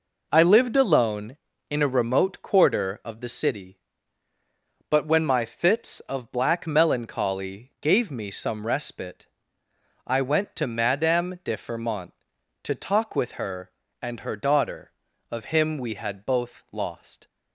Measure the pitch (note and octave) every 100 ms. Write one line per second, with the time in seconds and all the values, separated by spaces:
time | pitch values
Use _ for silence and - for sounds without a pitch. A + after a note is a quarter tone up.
0 | _ _ _ D#3 E3+ G#3+ B3+ C4+ A#3+ D3
1 | A2+ G#2 G#2+ C#3 _ _ _ D3 D3 B2+
2 | A#2 C3 F#3+ - - G3 D#3+ A2 F#2+ G#2
3 | A2 A2 A#2+ - D3+ A2 F#2 F#2+ _ _
4 | _ _ _ _ _ _ _ _ _ D3+
5 | D3+ D#3+ D#3 B2+ A#2 - F3 A3+ - -
6 | - C3+ A#2+ B2 C3+ F3 E3 D3 E3 B2+
7 | A#2 - G2+ G2 F#2+ G2 B2 _ D3+ G#3
8 | G3+ B2+ G#2 - B2+ G#2+ A2 C#3 - -
9 | F#2 - - _ _ _ _ _ _ _
10 | - C3 B2+ D#3 G3+ - C3+ A#2 A#2 C#3+
11 | D#3+ E3+ F3+ F3+ - A2 - A#2 A#2 G#2
12 | F2+ _ _ _ _ _ - C#3 - G#3
13 | A3+ D3 B2 - G#2 F#2 F#2 _ _ _
14 | A#2+ A#2 A#2+ G#2+ C#3 D3 A2 E2 - _
15 | _ _ _ A#2 - D#3+ D#3 D3+ B2 G#2
16 | G#2+ G2 A#2+ B2+ A#2 - _ G#2+ F#2+ E2+
17 | - - - _ _